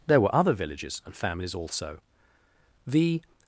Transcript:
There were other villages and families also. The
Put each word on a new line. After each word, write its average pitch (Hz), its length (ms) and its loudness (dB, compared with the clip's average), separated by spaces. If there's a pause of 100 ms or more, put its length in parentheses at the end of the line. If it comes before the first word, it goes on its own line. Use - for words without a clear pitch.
There 147 140 8
were 98 140 2
other 170 200 4
villages 76 520 -6
and - 100 -16
families 90 400 -6
also. 80 440 -10 (880)
The 160 340 0 (260)